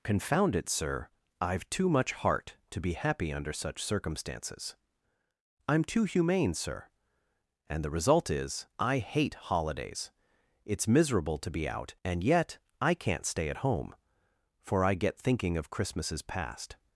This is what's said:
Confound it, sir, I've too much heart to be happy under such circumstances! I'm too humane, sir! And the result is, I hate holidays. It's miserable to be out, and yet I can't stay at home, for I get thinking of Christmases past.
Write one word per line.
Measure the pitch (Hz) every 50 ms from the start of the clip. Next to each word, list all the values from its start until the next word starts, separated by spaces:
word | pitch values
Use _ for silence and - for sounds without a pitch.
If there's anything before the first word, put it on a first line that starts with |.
| _
Confound | - 104 92 - - 143 175 208 185 -
it, | 85 -
sir, | - - - 80 71 69 62 - - _ _ _ _ _ _
I've | 90 87 92 95 - _
too | - - 185
much | 185 160 131 127 - -
heart | - - 98 76 - - - - _ _ _
to | - 95
be | 76 90 82
happy | - - 151 147 - 90 78
under | 71 71 71 76 76
such | - - 76 - - -
circumstances! | - 107 98 - 87 78 - - 78 64 58 - - - - - - - _ _ _ _ _ _ _ _ _ _ _ _ _ _ _ _ _ _
I'm | - 147 160 156
too | - - 226 226
humane, | 180 - 185 165 165 190 190 151 95 80
sir! | - - - 60 - - _ _ _ _ _ _ _ _ _ _ _ _ _ _ _ _
And | _ 73 80 78
the | 76
result | 71 82 80 127 151 170 - -
is, | 80 69 67 69 - - - _ _ -
I | 101 120 135
hate | 135 101 - - 151 151 - -
holidays. | - - - 98 85 80 78 71 65 58 50 - - - - _ _ _ _ _ _ _ _ _ _ _
It's | - 104 - -
miserable | 110 113 151 170 147 123 92 76 82 80
to | 71 - -
be | 78 85 78 65
out, | 57 57 62 - - _ _
and | 92 90 87 87
yet | 123 165 175 127 - - - _ _ _ _
I | 127 156 180
can't | _ - 113 82 - -
stay | - - - 80
at | 73 69 - -
home, | 135 117 76 58 50 - _ _ _ _ _ _ _ _ _ _ _ _ _
for | _ - 104 95 95
I | 95 101
get | 87 104 92 - -
thinking | - 127 127 113 - 90 85
of | 82 73 -
Christmases | - - 101 - - 85 80 - 82 78 -
past. | - - 92 82 58 - - - - - _ _ _ _